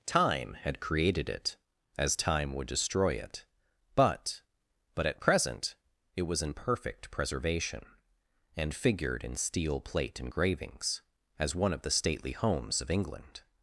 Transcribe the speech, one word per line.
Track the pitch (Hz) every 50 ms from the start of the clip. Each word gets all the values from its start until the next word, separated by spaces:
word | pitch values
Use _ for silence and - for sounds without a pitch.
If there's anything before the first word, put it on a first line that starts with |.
| _
Time | - - 170 180 135 82 67 60 50 - -
had | - 76 71 -
created | - - 80 78 80 95 90 82 69 -
it, | 50 - - - - _ _ _ _ _ _ _ _
as | - 71 71 -
Time | - - - 80 76 73 69 67
would | 69 67
destroy | - - - - - - 95 98 87 65
it, | 53 50 - - - - _ _ _ _ _ _ _ _ _ _
but | - 135 110 73 - _ - - - _ _ _ _ _ _ _ _ _ _ _
but | - 76
at | 76 - -
present | - - 180 180 - - 58 50 - - - _ _ _ _ _ _ _ _
it | 95
was | 90 82 85 76
in | 80 76
perfect | 71 - - - 120 - - 60 - - - -
preservation, | - - 71 - 73 67 65 82 82 82 - - - 55 - - - _ _ _ _ _ _ _ _ _ _ _ _
and | 80 78 76 73
figured | - - 131 107 82 78 65 62 53 -
in | 60 64
steel | - - - - 92 80 78 71 67
plate | - - - 82 69 60 - -
engravings | 62 62 - 80 85 95 90 - - - - - - - - - _ _ _ _ _ _ _ -
as | 78 73 80
one | 87 95 101
of | 82 69
the | - 69
stately | - - - 87 76 - - 67
homes | 65 - - 113 92 69 58 - - -
of | 67 -
England. | - 196 190 - - - - - _ - _ _ _ _